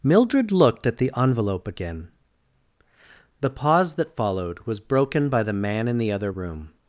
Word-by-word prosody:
Mildred 225 - +4
looked 185 -8 +4
at 120 - 0
the 130 0 0
envelope 115 -7 0
again. 85 -2 -9 1.3
The 135 - +1
pause 155 +6 +2
that 160 -2 -4
followed 95 -5 -3
was 110 -3 -5
broken 135 +5 +1
by 120 -5 +2
the 110 0 -3
man 105 +3 -2
in 120 0 0
the 115 -2 -1
other 100 0 -3
room. 85 -5 -9
115 Hz, 165 wpm, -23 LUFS, 100-145 Hz, 1.3 s, Mildred